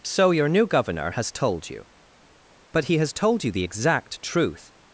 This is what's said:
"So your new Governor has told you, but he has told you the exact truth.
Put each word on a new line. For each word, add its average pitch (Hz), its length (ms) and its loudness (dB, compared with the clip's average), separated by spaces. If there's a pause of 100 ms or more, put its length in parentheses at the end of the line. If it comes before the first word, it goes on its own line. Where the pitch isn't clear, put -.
"So 185 280 2
your 151 180 2
new 202 180 4
Governor 90 440 0
has 110 220 -4
told 92 380 -2
you, - 180 -14 (840)
but 156 140 0
he 160 140 2
has 156 140 0
told 220 320 0
you 117 80 0
the 90 120 -2
exact 117 600 -2
truth. - 520 -2 (200)